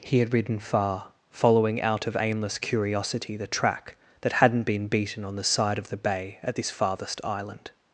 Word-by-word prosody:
He 130 - +3
had 120 0 +1
ridden 115 -2 +1
far, 100 -2 -1 0.2
following 115 0 +4
out 110 -1 0
of 115 0 -2
aimless 110 -2 -1
curiosity 105 0 -2
the 100 -2 -7
track - - -1 0.3
that - - 0
hadn't 120 -2 +6
been 105 -1 -1
beaten 105 -1 -1
on 100 +1 -8
the 100 - -6
side 105 -1 +3
of 105 - -7
the 100 - -6
bay 95 -2 -3
at - - -4
this - - -2
farthest 95 0 -3
island. - - -7
105 Hz, 190 wpm, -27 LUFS, 100-115 Hz, 0.3 s, hadn't